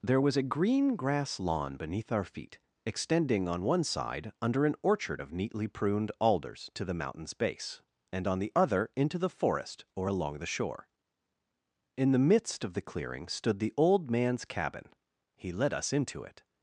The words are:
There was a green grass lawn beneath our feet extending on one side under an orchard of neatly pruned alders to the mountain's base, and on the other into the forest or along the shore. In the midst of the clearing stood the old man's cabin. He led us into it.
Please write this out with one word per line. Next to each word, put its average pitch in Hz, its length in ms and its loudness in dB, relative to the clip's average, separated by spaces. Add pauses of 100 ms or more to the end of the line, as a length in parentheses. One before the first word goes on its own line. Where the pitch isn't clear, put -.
There 131 180 4
was 139 180 4
a 135 60 4
green 233 520 2
grass 143 460 0
lawn 76 340 0
beneath 85 380 -4
our 104 100 2
feet - 360 -12 (260)
extending 120 640 0
on 87 160 -2
one 160 200 2
side 73 480 -4 (100)
under 120 240 2
an 151 160 2
orchard 180 400 0
of 71 140 -10
neatly 104 340 -4
pruned 104 440 0 (100)
alders 92 540 0
to 98 100 -6
the 90 100 -2
mountain's 78 380 -6
base, - 480 -4 (320)
and 92 140 -4
on 95 120 2
the 101 160 -2
other 113 400 2
into 147 240 0
the 180 120 -2
forest - 540 -2 (120)
or 92 120 -2
along 78 300 -2
the 82 140 -6
shore. - 360 -6 (1080)
In 135 160 4
the 127 60 6
midst 175 440 4
of 95 120 -6
the 98 80 -2
clearing 67 460 -6
stood 104 320 -2
the 107 160 0
old 170 340 4
man's 123 340 0
cabin. - 420 -6 (500)
He 92 160 -8
led 107 200 0
us - 200 -4
into 135 320 -2
it. - 180 -20 (200)